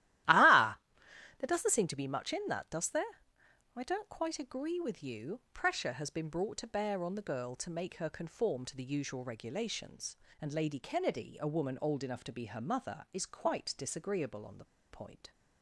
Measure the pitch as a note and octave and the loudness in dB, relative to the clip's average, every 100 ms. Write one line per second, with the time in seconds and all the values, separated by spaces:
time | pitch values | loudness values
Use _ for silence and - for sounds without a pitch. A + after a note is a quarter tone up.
0 | _ _ - E3+ D#4 D3 A2 - _ _ | _ _ 6 10 12 12 8 -2 _ _
1 | - - - - - F4 A4 - F3+ C3+ | -20 -20 -20 -8 0 2 4 4 2 0
2 | C3+ C#3 - G4 G#4 G#2+ - D#3+ - D4+ | -2 -2 -2 -4 -2 -2 -2 -2 0 0
3 | A4 - _ _ - _ _ A#3+ B3+ F#4+ | -2 -8 _ _ -20 _ _ -10 -4 -4
4 | G#4 - E4 D#4 B3+ C4 D4+ F4 D#4+ F3+ | -4 -4 -4 -4 -6 -4 -2 0 -2 -4
5 | C#3 A2 B2 A#3+ _ - - - C3 A#2+ | -6 -6 -6 -8 _ 0 0 2 -4 -2
6 | D3 E3 D#3+ E3+ F#3+ - A#3 G#3 G#3 G3 | -4 -2 -2 0 -2 -2 -4 -2 0 0
7 | F3 G3+ G3+ C3 B2 B2 - E3 F3+ - | -2 -4 -2 -4 -4 -6 -6 -4 -6 -4
8 | D#3+ - - - A3 C3 B2 C3 B2+ C#3+ | -6 -4 -10 0 0 2 -4 -8 -2 -2
9 | C#3+ C3 B2+ A2+ A2+ E3 A3+ - - - | -2 -4 -6 -6 -6 -4 -4 -4 -8 -10
10 | - - - - D3+ D3+ D#3 C#3 - E4+ | -10 -10 -20 -8 -2 0 0 -2 -2 2
11 | F4+ C3 F#2+ - D3+ D#3+ C#3 C3 D3+ C#3+ | 2 0 -8 -4 -2 0 0 0 0 0
12 | C3 B2 - A#2+ A2 A2+ B2+ B3+ - D#3+ | -2 -6 -6 -8 -8 -6 -2 -2 -4 -10
13 | - F#3+ - - E4 - - - C3+ E3+ | -8 -6 -6 -2 0 0 -4 -8 -6 -6
14 | F#3+ G3+ C3+ G#2 G#2+ - - _ _ - | -2 -2 -2 -6 -12 -14 -20 _ _ -14
15 | G#2 - - _ _ _ | -14 -14 -20 _ _ _